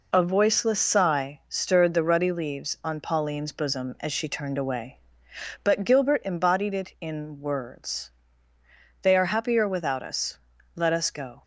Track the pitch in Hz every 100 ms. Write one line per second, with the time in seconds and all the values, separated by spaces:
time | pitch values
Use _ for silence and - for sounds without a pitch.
0 | _ 185 175 190 214 - 226 208 - 208
1 | 175 147 135 147 _ - - 180 175 170
2 | 160 170 180 170 151 139 147 - 160 156
3 | - 160 151 147 151 - 147 135 127 -
4 | 151 - 151 - 139 139 135 123 120 -
5 | _ _ _ - - - - 202 190 254
6 | 269 294 190 170 180 185 208 196 190 _
7 | 160 156 151 143 147 143 123 - - -
8 | - _ _ _ _ _ _ _ _ _
9 | 190 185 180 214 233 233 208 185 160 135
10 | 82 - - - _ _ _ - 165 165
11 | 160 - 131 120